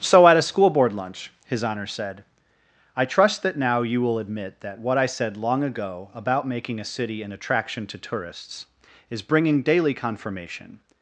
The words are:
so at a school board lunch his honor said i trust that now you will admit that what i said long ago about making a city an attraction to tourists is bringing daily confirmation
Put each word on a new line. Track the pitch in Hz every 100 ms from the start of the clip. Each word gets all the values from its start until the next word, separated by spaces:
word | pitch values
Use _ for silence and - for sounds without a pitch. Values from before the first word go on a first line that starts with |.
so | - 190 175
at |
a | 165
school | 151 - 196
board | 147 123
lunch | 101 92 92 - _
his | _ 123
honor | 113 104
said | 98 - 101 95 - _ _ _ _ _ _
i | -
trust | 127 - 208 208
that | 185 151
now | 131 120
you | 120 120
will | 120 113
admit | 101 107 95 _
that | 104 98
what | 117 131
i | 131
said | - 117
long | 104 113 131
ago | 143 113 101 90 95
about | 117 104 131 135
making | 120 117 113
a |
city | 104 - 117 110
an | 104
attraction | 95 - 120 - - 101
to | 101
tourists | - 110 87 - - - - _ _ - _
is | 117
bringing | - 160 160 147
daily | 127 175 160
confirmation | 123 117 107 107 95 87 - 92 104 _ _